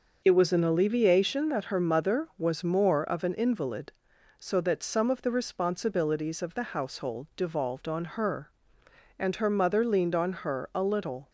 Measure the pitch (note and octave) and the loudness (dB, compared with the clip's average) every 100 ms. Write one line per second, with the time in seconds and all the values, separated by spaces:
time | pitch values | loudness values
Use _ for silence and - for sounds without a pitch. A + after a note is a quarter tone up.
0 | _ _ F#3+ F3+ E3+ F3 E3 E3 G#3 A#3+ | _ _ 4 6 4 4 2 2 2 4
1 | G#3+ F3+ F#3+ C#4 D#4 B3+ - F#3 F3 D#3+ | 6 6 4 -2 -2 -2 -2 -2 2 2
2 | E3 B3 D#4+ - E3 D#3+ E3+ F#3 G3+ D3 | 2 -2 -4 -4 -2 -2 0 2 4 2
3 | - E3+ F3+ - A#3+ A3 C3+ A2+ D3 _ | 0 -2 -2 0 0 0 -2 -4 -10 _
4 | _ _ _ _ - F#3 F3 D#3 - A3 | _ _ _ _ -2 0 0 -2 -2 0
5 | A#3 C4 B3 B3 A#3 - F3 F3+ A3+ F#3+ | 0 0 -2 -2 -4 -4 -4 -2 -2 0
6 | D#3 D3+ D#3 D#3+ E3+ A#3+ A#3+ E3 C3 - | 0 0 -2 -6 -6 -6 -6 -6 -6 -6
7 | C3+ A2+ D3 - F3 D#3 B2+ C3 - D#3+ | -6 -6 -12 -6 -4 -2 -4 -4 -6 -6
8 | E3+ - G#3+ C#3 D3 _ _ _ _ - | -6 -4 -2 -4 -10 _ _ _ _ -20
9 | _ - F#3+ F#3 G#3+ G3+ F3+ G#3 A#3+ G3+ | _ -4 -4 0 0 2 2 2 2 2
10 | F3 E3+ F3 F3+ E3 C3 - - F#3+ G#3 | 2 0 -2 -4 -4 -4 -4 -2 -2 -2
11 | F3+ B2+ C#3 | -4 -10 -10